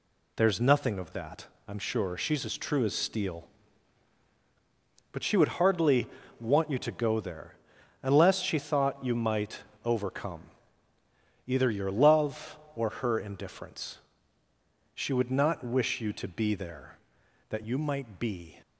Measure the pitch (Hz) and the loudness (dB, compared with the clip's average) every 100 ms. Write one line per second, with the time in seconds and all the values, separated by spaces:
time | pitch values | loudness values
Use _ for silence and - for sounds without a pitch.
0 | _ _ _ - 113 98 123 143 127 98 | _ _ _ 2 2 4 4 4 2 -4
1 | 87 98 78 78 - _ - 101 - 123 | -6 -8 -10 -12 -18 _ -10 -8 -4 -2
2 | 95 90 - 151 - - - 143 110 - | -2 -2 -4 -4 -4 -8 -2 0 0 -2
3 | - 113 98 82 - _ _ _ _ _ | -4 -2 -4 -4 -14 _ _ _ _ _
4 | _ _ _ _ _ _ _ _ _ _ | _ _ _ _ _ _ _ _ _ _
5 | _ 135 - 202 139 - 185 175 156 127 | _ -8 0 4 4 4 2 4 4 4
6 | 107 - - - 113 147 156 131 - 92 | 2 -10 -20 -10 2 2 2 -4 -4 -2
7 | 117 110 92 80 87 - _ - - _ | 0 0 -2 -10 -14 -18 _ -20 -20 _
8 | 131 143 175 185 - 151 - 147 139 - | 4 6 6 4 -2 -4 0 0 0 -2
9 | 131 120 113 110 104 - - _ 120 117 | -2 0 0 0 -4 -8 -16 _ -2 0
10 | 98 - 101 82 80 _ _ _ _ _ | -2 -6 -8 -8 -14 _ _ _ _ _
11 | _ _ _ _ - 127 127 101 98 101 | _ _ _ _ -2 2 2 2 -2 6
12 | 143 156 147 127 - - - 117 113 - | 6 6 2 -6 -16 -18 -14 -2 -2 0
13 | 120 110 101 98 95 - 90 - - - | -2 -2 -4 -8 -10 -10 -14 -12 -12 -14
14 | _ _ _ _ _ _ _ _ _ - | _ _ _ _ _ _ _ _ _ -10
15 | - 127 120 131 147 165 120 127 117 - | -2 0 2 2 2 0 -2 0 0 -2
16 | 107 104 104 90 107 98 87 78 64 - | -4 -4 -8 -2 -2 0 -4 -10 -16 -20
17 | _ _ _ _ _ 110 110 131 151 139 | _ _ _ _ _ -8 -4 -4 -2 -4
18 | 120 92 117 90 85 - _ | -6 -4 -4 -4 -12 -20 _